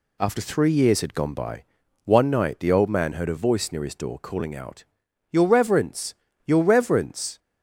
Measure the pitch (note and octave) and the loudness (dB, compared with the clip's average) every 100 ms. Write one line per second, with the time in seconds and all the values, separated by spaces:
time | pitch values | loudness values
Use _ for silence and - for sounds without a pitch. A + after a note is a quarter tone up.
0 | _ _ G2+ - - - D#3 D3+ B2+ G#2 | _ _ -4 -4 -6 0 0 4 4 2
1 | D#2 - D2 C#2+ A#1 A1+ _ _ _ _ | -2 -6 -6 -6 -10 -10 _ _ _ _
2 | - A2 C#3 C3+ E2+ - E2+ F2+ G2+ G2+ | 4 4 4 0 -2 -2 2 4 4 0
3 | D#2+ D#2+ E2+ D#2 A#2 A2 - E2 D2 - | -2 -4 -6 -2 0 0 -2 -6 -8 -8
4 | C2 A#1+ - F#2+ D#2+ C#2+ A#1+ - _ _ | -10 -10 -8 -8 -6 -10 -14 -18 _ _
5 | _ _ _ E3 F3+ A#3+ A3+ F3+ F2 - | _ _ _ 0 4 4 4 0 0 -8
6 | - _ _ _ - D#3+ E3+ A#3 A#3+ C3+ | -14 _ _ _ 0 2 4 2 2 -2
7 | C#2+ - - - _ _ | -2 -10 -12 -12 _ _